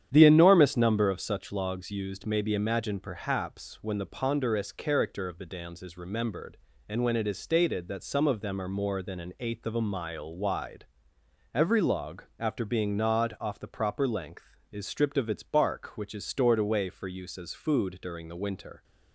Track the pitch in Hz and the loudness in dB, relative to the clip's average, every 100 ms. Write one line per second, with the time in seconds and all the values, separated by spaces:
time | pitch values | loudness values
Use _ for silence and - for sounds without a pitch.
0 | _ 143 151 156 175 190 139 123 120 104 | _ 8 10 12 10 10 6 6 4 4
1 | 101 92 - 101 - 98 92 92 - 101 | 2 0 -4 -6 -4 -2 -2 -4 -6 -6
2 | 95 95 107 107 107 104 107 117 110 98 | -6 -6 -2 -2 0 0 0 0 -2 -6
3 | 95 92 143 127 85 - - - 110 104 | -6 -8 -4 -4 -4 -10 -20 -10 -4 -4
4 | 95 - 131 143 127 107 98 - 151 147 | -4 -2 -2 0 0 0 -2 -8 -2 0
5 | 113 - 92 87 90 90 87 85 92 85 | 0 -4 -8 -8 -10 -10 -10 -10 -12 -12
6 | 87 110 117 85 80 - _ - - 110 | -6 -2 -2 -4 -12 -16 _ -20 -8 -2
7 | 123 117 104 98 - 165 170 95 87 98 | 0 0 -2 -4 0 0 2 -2 -6 -10
8 | - 139 151 113 104 95 92 98 101 98 | -4 0 0 0 -4 -4 -4 -2 0 -2
9 | 92 90 87 - 120 113 117 113 110 95 | -4 -8 -8 -8 -6 -4 -4 -2 -2 -4
10 | 82 80 78 85 101 87 62 57 - _ | -6 -8 -8 -4 -2 -2 -6 -14 -20 _
11 | _ _ _ _ _ 120 170 220 156 87 | _ _ _ _ _ 0 2 2 2 0
12 | 73 92 - _ 113 - 107 117 104 104 | -2 -12 -18 _ -4 -4 -2 0 0 0
13 | 113 113 117 - 110 - 107 - 107 - | 2 2 0 -4 -8 -8 -14 -4 -4 0
14 | 135 104 78 90 - _ _ 104 - - | -2 -2 -6 -14 -20 _ _ -10 -10 -2
15 | 143 139 113 101 - 151 117 71 - - | 0 0 -2 -4 0 0 2 -2 -10 -10
16 | 104 104 - - 123 113 104 107 95 - | -8 -8 -8 2 4 4 2 0 -2 -6
17 | 95 92 90 - 87 - - 143 98 92 | -10 -8 -10 -12 -12 -6 0 0 0 -4
18 | 90 85 82 85 101 95 - - _ _ | -10 -8 -10 -6 -4 -4 -10 -18 _ _
19 | _ | _